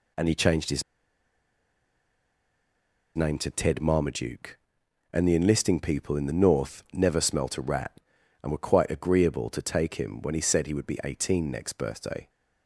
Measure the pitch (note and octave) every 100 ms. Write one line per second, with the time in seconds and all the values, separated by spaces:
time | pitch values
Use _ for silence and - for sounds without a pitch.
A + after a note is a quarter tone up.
0 | _ - E2 D#2+ F2 D#2+ - C#2 - _
1 | _ _ _ _ _ _ _ _ _ _
2 | _ _ _ _ _ _ _ _ _ _
3 | _ E2 D#2 D2 - - D#2+ D2 D#2 D#2+
4 | C#2+ - A#1+ A#1 - - _ _ _ _
5 | _ - F2 E2+ F#2 A2 - E2+ - C#2+
6 | - D2 C#2+ E2 F#2+ C#2+ C2+ - _ F2
7 | F#2 D#2 - D#2 C2 - C2 C#2+ B1+ _
8 | _ _ _ _ - D2 - F#2+ - D#2
9 | F2 F#2 E2+ B1+ A1+ - - E2 E2 -
10 | G#1 A1 D2 D#2+ - E2 D2 D2 C2 -
11 | C#2 - - F#2 D#2 A#1+ - - A1+ -
12 | - - - _ _ _